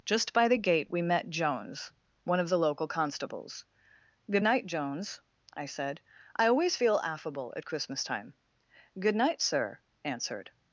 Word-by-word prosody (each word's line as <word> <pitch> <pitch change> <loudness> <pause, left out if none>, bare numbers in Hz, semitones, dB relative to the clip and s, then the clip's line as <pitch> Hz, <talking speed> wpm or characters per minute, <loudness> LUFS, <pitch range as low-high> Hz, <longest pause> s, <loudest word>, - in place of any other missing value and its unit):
Just 220 +2 +1
by 235 0 +6
the 250 +1 +5
gate 175 - +2
we 175 0 -1
met 175 0 +1
Jones, 155 -5 -3 0.3
one 180 0 +2
of 175 -2 0
the 180 - +4
local 160 -1 +1
constables. 160 - -4 0.7
"Good 200 0 +4
night, 235 +3 +4
Jones," 160 +1 -5 0.3
I - - -7
said 140 +2 -5 0.4
(I 225 0 +5
always 325 +9 +4
feel 230 -4 +4
affable 155 -5 -5
at - - -7
Christmas - - -4
time). - - -5 0.6
"Good 215 +3 +2
night, 265 +9 +2
sir," - - +1 0.3
answered - - -5
175 Hz, 155 wpm, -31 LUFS, 155-225 Hz, 0.7 s, by